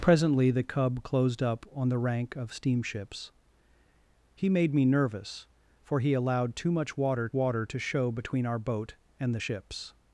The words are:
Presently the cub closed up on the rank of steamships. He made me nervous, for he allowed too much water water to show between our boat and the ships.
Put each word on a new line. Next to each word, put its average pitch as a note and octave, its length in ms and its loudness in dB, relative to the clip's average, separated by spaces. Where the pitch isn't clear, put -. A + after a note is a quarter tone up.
Presently D3+ 480 6
the B2+ 140 2
cub B2+ 400 -2
closed B2+ 400 0
up A#2 320 -2
on B2+ 140 0
the B2 100 0
rank A#2+ 360 -2
of B2 160 -8
steamships. - 800 -4
He G3 160 -2
made E3+ 240 2
me C#3+ 100 4
nervous, B2+ 640 2
for C#3+ 160 -2
he C#3 140 0
allowed B2 420 0
too - 160 -2
much D#3 260 -2
water C3 360 0
water B2 340 0
to C3 140 -8
show B2+ 320 -2
between A#2+ 340 -2
our A#2 140 -2
boat A2 340 -4
and B2 160 0
the A2+ 60 -2
ships. - 560 -8